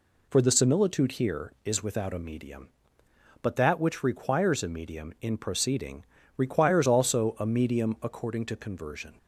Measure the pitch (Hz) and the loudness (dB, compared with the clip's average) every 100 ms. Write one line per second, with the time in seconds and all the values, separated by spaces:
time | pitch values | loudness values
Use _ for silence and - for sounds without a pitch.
0 | _ _ _ 135 127 - 127 165 196 - | _ _ _ 4 6 4 4 4 2 2
1 | 131 - 113 76 76 _ 104 107 104 110 | 0 2 -2 -2 -8 _ -4 -4 -2 -4
2 | 95 90 82 78 71 69 67 _ _ _ | -4 -6 -8 -12 -14 -16 -18 _ _ _
3 | _ _ _ - 120 - 127 165 160 - | _ _ _ -4 -4 2 2 2 -2 0
4 | 131 110 - 139 196 139 90 82 80 80 | -2 -2 -2 0 2 0 -4 -8 -8 -10
5 | 78 - 113 107 - 92 - 135 71 67 | -12 -8 -6 -4 -4 -4 -2 -2 -6 -12
6 | - _ _ - 131 - 156 180 131 120 | -18 _ _ -4 0 4 4 6 6 4
7 | 127 120 110 - 107 120 123 120 113 110 | 4 2 0 0 0 2 2 2 0 -2
8 | 117 - 117 113 113 113 113 90 76 73 | -8 -6 -6 -4 -6 -8 -8 -10 -10 -12
9 | 82 - | -14 -16